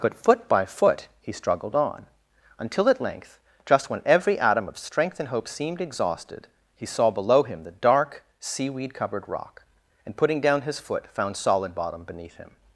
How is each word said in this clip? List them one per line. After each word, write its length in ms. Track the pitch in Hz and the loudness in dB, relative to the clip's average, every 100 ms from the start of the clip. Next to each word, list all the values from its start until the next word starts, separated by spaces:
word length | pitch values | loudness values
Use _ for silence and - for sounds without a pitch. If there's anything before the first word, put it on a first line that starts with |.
But 140 | 113 | -2
foot 340 | - - 240 - | 0 4 4 4
by 160 | 101 | 2
foot 420 | 95 - 202 - - _ | 2 2 2 2 -8 _
he 100 | - | -12
struggled 440 | 104 - 87 101 | -6 -2 -2 0
on, 320 | 139 135 - - _ _ _ _ - | -2 -2 -4 -18 _ _ _ _ -10
until 320 | 113 - 151 | -6 0 2
at 100 | 123 | 2
length, 380 | 113 101 - - _ _ | -2 -6 -18 -20 _ _
just 240 | - 139 - | 4 4 4
when 120 | 110 | -4
every 360 | - 170 196 202 | 4 4 4 2
atom 280 | 113 107 95 | 2 2 0
of 100 | - | -12
strength 420 | - - 175 - | -6 -2 -2 -4
and 100 | 143 | -6
hope 180 | 120 - | -6 -6
seemed 320 | - 151 175 | -8 -6 -6
exhausted, 680 | 175 127 95 82 - - - _ _ | -8 -2 -2 -4 -10 -16 -18 _ _
he 120 | _ 110 | _ -8
saw 240 | - 113 | 2 2
below 320 | 104 98 135 | 2 4 4
him 200 | 123 82 | 4 -6
the 80 | 80 | -14
dark, 520 | 85 120 135 147 - _ _ | 0 4 4 2 -8 _ _
seaweed 560 | - - 135 131 131 | -10 -6 -6 -6 -10
covered 320 | - 104 101 95 | -6 -4 -4 -6
rock, 340 | 82 - - _ _ _ _ | -8 -8 -18 _ _ _ _
and 140 | - - | -16 -2
putting 240 | 151 151 | 0 2
down 220 | 143 143 | 2 0
his 160 | 147 143 | -2 -10
foot, 280 | - 101 - | -6 -6 -4
found 300 | - 98 98 | -4 -4 -2
solid 380 | 123 98 95 | 0 0 0
bottom 280 | 87 85 82 | -6 -6 -8
beneath 340 | 85 85 85 - | -12 -14 -14 -16
him. 140 | - _ _ | -20 _ _